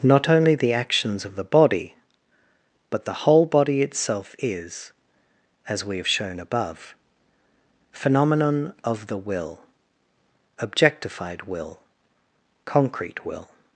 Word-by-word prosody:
Not 135 +3 +6
only 160 -1 +6
the 125 -4 +1
actions 115 -4 0
of 100 -1 -13
the 95 - -6
body, 155 +4 +4 0.9
but - - -5
the - - -2
whole 160 +2 +8
body 145 -3 +3
itself 100 -7 -3
is, 85 -2 -7 0.8
as 100 -2 -4
we 100 -2 -6
have 90 - -6
shown 95 -4 0
above, 115 +5 -6 1.0
phenomenon 145 +1 +1
of 110 -3 -4
the 105 - -6
will, 95 -4 -7 1.0
objectified 90 0 0
will, - - -10 0.8
concrete 135 -3 -1
will. - - -11
120 Hz, 115 wpm, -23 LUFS, 100-145 Hz, 1.0 s, whole